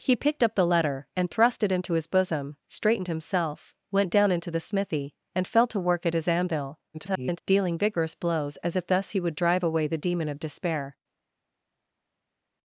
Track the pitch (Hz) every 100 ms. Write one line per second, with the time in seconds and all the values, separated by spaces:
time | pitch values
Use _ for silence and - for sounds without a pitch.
0 | - 254 294 302 226 - 175 170 156 135
1 | - - 180 - 233 - 202 180 180 165
2 | - 190 185 151 139 147 _ - 214 233
3 | 180 160 - 185 160 156 - _ _ 196
4 | 190 202 202 175 170 165 - 196 196 151
5 | 139 _ _ 185 185 226 240 202 175 175
6 | 175 165 160 170 180 156 139 143 _ 156
7 | - 190 127 170 - 190 185 165 208 175
8 | 165 - 170 165 143 - 175 175 - 185
9 | 196 - 170 151 175 180 175 160 151 156
10 | 180 175 151 147 151 - 175 156 139 -
11 | _ _ _ _ _ _ _ _ _ _
12 | _ _ _ _ _ _